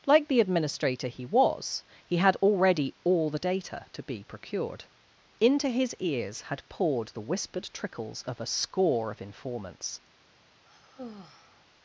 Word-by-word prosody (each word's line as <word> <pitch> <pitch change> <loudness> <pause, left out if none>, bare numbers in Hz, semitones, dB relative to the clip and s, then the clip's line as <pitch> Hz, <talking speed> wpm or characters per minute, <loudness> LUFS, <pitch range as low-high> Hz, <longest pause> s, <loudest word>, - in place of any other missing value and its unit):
Like 300 +2 +7
the 260 -4 +5
administrator 150 - +1
he 125 +1 -9
was, 250 - +3 0.2
he 175 - 0
had 190 +2 +6
already 185 -7 +4
all 170 -3 +3
the 150 0 -3
data 185 +2 -3
to - - -10
be - - -8
procured. 470 +1 -7 0.5
Into 275 +5 +5
his 255 0 0
ears 125 - -3
had 140 - -7
poured 135 - 0
the 115 - -10
whispered 180 - -4
trickles - - -8
of - - -8
a - - -6
score 140 - +1
of 105 - -11
informants. 100 -1 -8
175 Hz, 135 wpm, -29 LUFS, 125-200 Hz, 0.5 s, Like